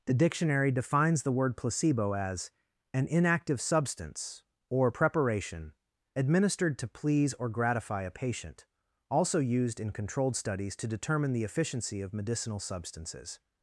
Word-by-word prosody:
The 130 - +1
dictionary 140 -2 +4
defines 145 +4 +3
the 135 - +1
word 130 -1 +1
placebo 115 -4 +1
as, 95 -2 -4 0.4
"an 130 +1 +1
inactive 170 -5 +3
substance 125 - -1 0.2
or 130 -1 +3
preparation, 110 - 0 0.4
administered 165 +1 +3
to 125 - -5
please 145 +3 +1
or 125 - -4
gratify 115 -3 -1
a 90 - -6
patient, 110 - -7 0.4
also 175 -2 +3
used 120 -3 0
in 110 -1 -4
controlled 120 +6 -2
studies 100 -2 -4
to 120 - -5
determine 140 +6 0
the 115 -2 0
efficiency 110 -5 -2
of 95 0 -8
medicinal 105 0 -3
substances." 85 -4 -9
125 Hz, 135 wpm, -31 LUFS, 105-145 Hz, 0.4 s, dictionary